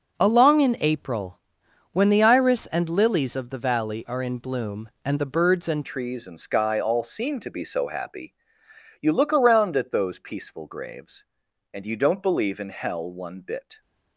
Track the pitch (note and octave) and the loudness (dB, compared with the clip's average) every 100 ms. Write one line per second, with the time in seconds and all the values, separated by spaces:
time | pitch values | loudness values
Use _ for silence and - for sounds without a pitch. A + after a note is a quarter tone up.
0 | _ _ G3+ A#3 C4+ D4+ C4+ A#3 D#3 D3+ | _ _ 4 6 6 6 2 2 0 0
1 | - A2+ F#2 - _ _ _ _ _ F3 | -2 -4 -4 -12 _ _ _ _ _ 2
2 | G3+ G#3 A3 B3+ B3+ B3 - E3+ E3 E3+ | 4 6 6 6 4 0 -2 -2 0 2
3 | A3+ G3 C3 C3+ B2 B2+ B2+ A#2+ A2 A2 | 2 2 0 -4 -6 -4 0 0 -2 -6
4 | - B2+ B2+ B2 B2+ B2+ G#2+ G2+ A2 _ | -6 -6 -4 -6 -4 -4 -4 -6 -12 _
5 | - C#3+ C#3+ D#3+ F3 F3+ E3+ D3+ - C3+ | -4 -2 -2 0 2 2 -2 -4 -4 -6
6 | B2 B2 F#2 E2 - A2+ A2 A2 G#2 A#2+ | -6 -6 -8 -4 0 2 2 0 0 0
7 | A2+ - C4 C4+ - F2 E2 D2+ C#2+ D2 | -2 -4 -4 -4 -6 -6 -2 -2 -2 -4
8 | A#1+ - D2+ _ _ _ _ - - _ | -8 -12 -16 _ _ _ _ -20 -20 _
9 | D3+ F3 D4 D4 A#3+ A3+ G3+ C#3 B2 G#2+ | 0 2 2 4 6 6 4 -2 0 0
10 | F#2+ F2+ - G2+ - - D2+ D2+ B1 A#1+ | 0 -4 -10 -12 -10 -14 -12 -10 -12 -12
11 | D2+ - _ _ _ _ _ G2+ G2+ A2 | -10 -12 _ _ _ _ _ -12 -8 0
12 | C#3 F#3 F#3+ D#3+ G#2 G2 G2+ - A#2 F2 | 0 0 0 0 0 -2 -10 -8 -6 -4
13 | E2+ F2+ F2 F#2 F2+ D2+ _ - _ _ | -6 -8 -10 -12 -8 -10 _ -20 _ _
14 | _ | _